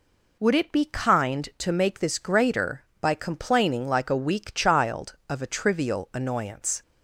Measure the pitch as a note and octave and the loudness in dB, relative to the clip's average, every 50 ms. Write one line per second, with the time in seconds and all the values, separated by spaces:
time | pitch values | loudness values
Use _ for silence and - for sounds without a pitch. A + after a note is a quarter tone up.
0 | _ _ _ _ _ _ _ _ G#3+ A3+ A#3+ D#4 E4+ _ - D4 D4 - - - | _ _ _ _ _ _ _ _ 2 4 4 4 0 _ 0 0 0 0 -4 -2
1 | - A#3 G3 D#3+ C#3 B2+ C3+ C#3+ C#3+ - _ _ - F3+ F3 F3 F#3 G3 - - | 2 4 4 4 4 0 -2 -4 -6 -8 _ _ -4 -2 0 2 0 0 0 -2
2 | - D#3 - - - - F#3 G#3+ B3 B3+ - G#2+ F#2+ E2+ - - _ _ _ _ | -4 -4 -4 -6 -4 0 2 2 2 2 0 0 -2 -4 -6 -10 _ _ _ _
3 | - D#3 D3+ - - F3+ E3 - - - B3 B3 A3 E3+ B2+ A#2 B2 C#3 C3 B2+ | -2 -2 -2 -2 -4 -8 -8 -8 -2 0 2 2 2 2 0 -2 -2 0 0 -2
4 | B2+ - C#3 C3+ C3 D3 F#3 G#3 - - - - - G3 E3 D3 B2 A2+ A2+ - | 0 0 -2 0 0 -2 -2 -4 -6 -8 -6 0 2 4 4 4 2 0 -2 -6
5 | - - - _ _ - C#3+ C3+ C3+ - - - - G#3 F#3+ E3 C#3+ A#2 G#2 G2 | -10 -14 -18 _ _ -8 -6 -6 -6 -8 -8 -2 0 0 0 2 0 0 0 -2
6 | F2+ _ - B2+ C3 B2+ B2 A#2+ A2 G2+ G#2+ - - - - - _ _ _ _ | -4 _ -6 -6 -4 -4 -4 -4 -6 -8 -12 -8 -6 -6 -6 -6 _ _ _ _